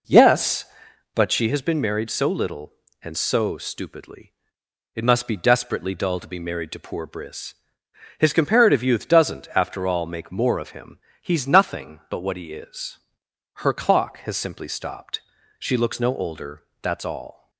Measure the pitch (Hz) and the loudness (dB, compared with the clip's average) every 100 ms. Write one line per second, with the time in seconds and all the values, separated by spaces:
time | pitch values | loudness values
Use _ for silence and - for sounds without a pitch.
0 | - 214 254 135 - - - - - _ | 8 8 10 6 -2 -6 -10 -20 -20 _
1 | _ - 107 - 113 139 139 156 110 104 | _ 0 0 0 0 0 -2 -2 0 -2
2 | 113 - 143 180 95 76 76 _ _ _ | -4 -2 -2 0 -4 -6 -12 _ _ _
3 | 85 82 - 120 107 78 - - 90 71 | -10 -8 -2 0 0 -4 -10 -10 -10 -10
4 | - - - _ _ _ _ _ _ - | -16 -18 -20 _ _ _ _ _ _ -2
5 | 117 120 - 101 120 120 - 110 90 90 | 2 2 0 0 4 4 2 -4 -4 -2
6 | 98 90 87 90 85 85 82 85 - 87 | -2 -2 -6 -8 -6 -6 -8 -12 -10 -8
7 | 78 82 69 - - _ _ _ _ _ | -8 -10 -12 -12 -16 _ _ _ _ _
8 | - _ 156 - 147 226 226 135 127 117 | -20 _ 0 2 2 4 6 4 2 0
9 | - 165 147 69 - 95 90 - 92 87 | 6 4 4 -4 -2 0 0 -2 0 0
10 | 82 85 - 95 123 90 - 76 80 - | -2 -6 -6 -2 0 0 -6 -14 -18 -20
11 | _ _ - 165 131 175 - 80 78 78 | _ _ -2 -2 4 4 4 -8 -12 -20
12 | _ 95 92 90 82 78 - - - - | _ -6 -4 -6 -8 -12 -12 -14 -14 -16
13 | _ _ _ _ _ - 139 - - 175 | _ _ _ _ _ -4 -2 -2 2 2
14 | - - - 101 92 85 78 - 73 65 | 0 -8 -8 -6 -8 -8 -10 -8 -8 -10
15 | - - _ _ _ _ - 123 113 - | -12 -12 _ _ _ _ -2 0 0 0
16 | 120 131 87 78 73 76 _ _ 92 87 | -2 0 -6 -6 -12 -12 _ _ -4 -4
17 | 87 73 64 - _ | -4 -8 -12 -18 _